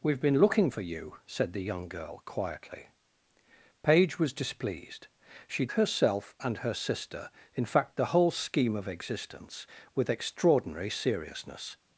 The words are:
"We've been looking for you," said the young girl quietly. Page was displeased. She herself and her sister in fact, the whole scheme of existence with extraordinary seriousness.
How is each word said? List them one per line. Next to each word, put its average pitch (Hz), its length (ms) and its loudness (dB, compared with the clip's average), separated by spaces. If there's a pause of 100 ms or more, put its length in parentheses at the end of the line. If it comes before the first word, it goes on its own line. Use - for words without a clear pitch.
"We've 147 180 2
been 139 180 4
looking 190 320 6
for 117 120 -4
you," 80 360 -8 (100)
said 98 240 -2
the 98 120 -4
young 90 260 -4
girl 80 360 -10
quietly. - 680 -6 (920)
Page 165 340 6
was 151 160 0
displeased. - 760 -8 (400)
She - 220 -2
herself 120 720 2
and 117 180 -2
her 113 160 -2
sister - 560 -6 (240)
in 123 100 -2
fact, - 300 2
the 127 120 0
whole 175 260 4
scheme 117 420 0
of 101 140 -6
existence - 760 -10 (280)
with 131 160 0
extraordinary 110 800 2
seriousness. - 840 -4 (200)